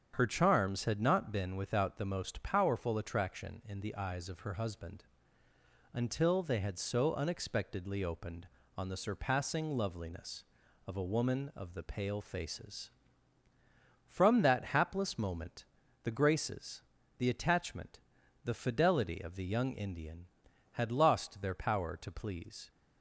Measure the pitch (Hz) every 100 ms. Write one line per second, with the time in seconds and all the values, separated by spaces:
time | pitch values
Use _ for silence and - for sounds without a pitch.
0 | _ - 120 - 180 151 98 95 - 101
1 | 120 185 147 104 92 95 98 107 98 -
2 | 98 98 92 - - 202 185 113 123 107
3 | - 110 92 - 90 90 - 101 107 107
4 | 95 90 87 87 - 87 113 101 85 87
5 | - _ _ _ _ _ _ _ _ -
6 | 120 - 165 185 165 113 101 90 - 120
7 | 147 - 147 175 - 113 - 98 92 101
8 | 90 82 90 85 87 _ _ - 95 92
9 | - 95 - 131 - 160 156 135 101 85
10 | 82 82 - - _ _ _ _ - 92
11 | 90 110 123 131 139 - 90 87 - -
12 | 101 104 - 87 85 - - - - _
13 | _ _ _ _ _ _ _ _ _ _
14 | _ - 190 240 151 127 - 139 175 190
15 | 196 - 101 85 90 - - _ _ _
16 | 120 113 147 156 - 101 - - _ _
17 | _ _ 123 117 151 175 - 92 - -
18 | _ _ _ _ 123 113 131 117 170 165
19 | 92 85 87 95 92 110 131 - 101 85
20 | 78 82 90 _ _ _ _ - 113 123
21 | 156 110 - 95 98 90 - 107 82 85
22 | - - 107 87 101 - - _ _ _